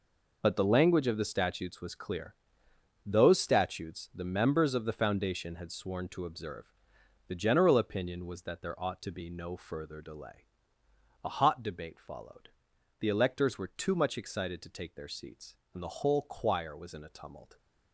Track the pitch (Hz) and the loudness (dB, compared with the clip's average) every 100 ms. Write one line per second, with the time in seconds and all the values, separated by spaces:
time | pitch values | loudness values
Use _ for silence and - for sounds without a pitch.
0 | _ _ _ _ 107 - 98 117 170 170 | _ _ _ _ 0 4 4 6 6 6
1 | 127 107 104 - 90 - 90 - 90 - | 2 0 -2 0 0 -2 -8 -8 -12 -10
2 | - 87 82 _ _ _ _ _ _ _ | -6 -6 -6 _ _ _ _ _ _ _
3 | 107 107 135 185 - 117 90 - 80 - | 0 8 8 8 4 4 4 -2 -10 -12
4 | - - 90 95 120 147 151 123 110 - | -14 -8 -4 2 2 4 2 2 -2 0
5 | 107 101 95 90 - 85 85 - 95 92 | 0 2 0 -4 -6 -10 -10 -10 -6 -6
6 | 92 - 87 82 80 67 - _ _ _ | -6 -6 -8 -8 -10 -10 -16 _ _ _
7 | _ _ _ 90 107 143 185 127 107 98 | _ _ _ -2 2 6 8 6 4 -4
8 | 90 87 87 87 - 85 85 - 92 87 | -4 -6 -8 -8 -8 -8 -8 -4 -6 -4
9 | - 87 85 85 87 90 - 80 78 78 | -8 -8 -10 -8 -8 -10 -8 -10 -8 -12
10 | 78 78 62 - _ _ _ _ _ _ | -12 -14 -14 -18 _ _ _ _ _ _
11 | _ _ - - 147 - 110 87 82 - | _ _ -10 2 2 2 -8 -8 -12 -14
12 | - 65 55 - - _ _ _ _ _ | -12 -12 -12 -20 -20 _ _ _ _ _
13 | 107 104 131 - 135 - 92 - - 180 | 0 4 2 2 0 0 -10 -4 0 2
14 | 143 - - - 92 87 - - 85 - | 0 -2 -6 -6 -6 -6 -10 -10 -10 -10
15 | 73 - 67 - - _ _ 92 85 - | -12 -12 -12 -16 -20 _ _ -10 -10 -2
16 | 143 147 - - 113 92 80 76 87 78 | 2 2 -2 -2 2 2 -2 -10 -12 -12
17 | 76 - 73 71 - - _ _ _ | -14 -16 -16 -16 -20 -20 _ _ _